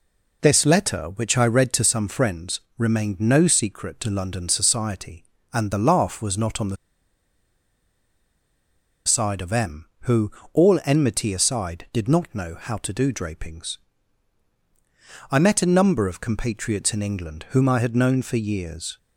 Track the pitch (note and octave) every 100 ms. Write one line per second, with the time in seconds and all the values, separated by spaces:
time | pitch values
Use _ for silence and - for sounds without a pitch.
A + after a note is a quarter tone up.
0 | _ _ _ _ D3+ - D3 F3 - F2+
1 | D#2 G2 A2 B2 A#2+ A#2 B2+ - A2+ A2+
2 | G2+ - A#2 E2+ F2 - _ - A2+ A2+
3 | G#2+ F#2 A2 C#3+ F3 - G#2 - F2+ D#2
4 | A2 G2 F#2 F2+ F2 - G#2 A#2 G#2+ F#2+
5 | - E2+ _ _ _ A#2+ G#2 G2 A#2+ F3
6 | F#2+ - G#2+ G2 A2+ - G2+ F#2+ _ _
7 | _ _ _ _ _ _ _ _ _ _
8 | _ _ _ _ _ _ _ _ _ _
9 | - - G#2+ G2 F2+ A#2 G2+ D2+ - _
10 | - A#2 G#2 - - D#3 F#3 F3 - D3+
11 | C3+ - A2 F#2 - B2 F2+ E2+ - A#2+
12 | G#2+ E3+ - G#2 E2+ C#2+ - G#2 - G2
13 | C#3 A#2 E2 D#2+ E2 D#2+ - - _ _
14 | _ _ _ _ _ _ _ _ _ _
15 | _ - - C#3 F#3 - F3+ F3+ G3 C3+
16 | G2 - - G#2+ A#2+ G#2 - G2+ - G#2+
17 | G2+ G2 E2 D#2 - C3 C3+ B2+ A#2+ A#2
18 | B2+ C3 - A#2+ G#2+ G#2 E2+ D#2+ - -
19 | _